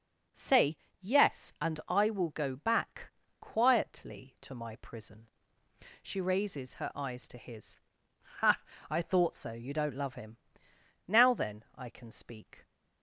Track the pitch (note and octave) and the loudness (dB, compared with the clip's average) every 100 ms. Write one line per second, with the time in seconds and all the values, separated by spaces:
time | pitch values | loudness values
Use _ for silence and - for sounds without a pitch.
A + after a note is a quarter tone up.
0 | _ _ _ - - C4 D3 D#3+ _ _ | _ _ _ -8 4 6 4 0 _ _
1 | F#3 C#4 G3+ - - - D3 D#3 - F#3 | 2 6 6 4 -2 -2 -4 -4 0 2
2 | G#3+ G#3 E3+ - C#3 C3 A3 A3+ - - | 2 2 -2 0 -4 -2 0 0 -2 -12
3 | - _ _ _ - - B3 A#3+ - - | -16 _ _ _ -6 2 4 4 0 -8
4 | A#2 A2+ C3 _ - B2 A#2 A2 - A#2 | -12 -14 -16 _ -12 -8 -8 -10 -10 -8
5 | - G#2 A2+ _ _ _ _ _ - - | -8 -10 -20 _ _ _ _ _ -20 -18
6 | - G3 F3+ F#3+ G#3 D3+ C3 - D3 - | -8 -4 0 0 0 -2 -4 -4 -4 -4
7 | C#3 B2+ - A#2+ - A2+ - - _ _ | -6 -4 -6 -6 -12 -10 -10 -10 _ _
8 | _ _ - - A3 - - - - D#3+ | _ _ -20 0 2 2 -4 -20 -4 -4
9 | - F#3 F3 - A#2+ A#2 A#2+ C#3+ D3+ B2+ | 2 4 4 0 -8 -6 -4 -2 -2 -2
10 | C#3 B2 A2 G#2+ _ _ _ _ _ _ | -6 -6 -12 -14 _ _ _ _ _ _
11 | - G#3+ B3+ G#3+ A2 G#2+ _ - B2 - | 2 6 6 4 -2 -4 _ -10 -10 -10
12 | A#2 - - A2+ - - _ _ _ _ | -6 -6 -6 -14 -14 -20 _ _ _ _